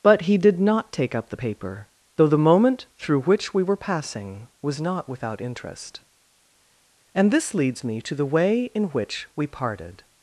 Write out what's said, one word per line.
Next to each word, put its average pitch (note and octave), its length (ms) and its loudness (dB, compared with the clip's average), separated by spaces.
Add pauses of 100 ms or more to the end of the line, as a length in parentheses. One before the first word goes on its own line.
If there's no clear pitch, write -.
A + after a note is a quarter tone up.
But G#3 200 6
he G3+ 140 4
did F#3 220 4
not G#3+ 320 0
take C3 220 -2
up A#2 160 -6
the G2+ 80 -10
paper, G#2 540 -8 (280)
though D#3+ 100 6
the D3+ 120 4
moment G3 480 4 (100)
through C#3+ 260 0
which F#3+ 300 0
we F#3+ 100 0
were G3 140 0
passing A2 720 -8 (140)
was C#3+ 180 -4
not F3 280 -4
without A#2 320 -8
interest - 600 -12 (1160)
and G3+ 120 6
this D#4 220 0
leads C3+ 300 -2
me A2+ 180 -4
to - 140 -10
the C#3+ 100 -2
way F#3+ 500 0
in G#3+ 100 0
which C3+ 500 -4
we D3+ 100 -2
parted. F#2+ 600 -8 (180)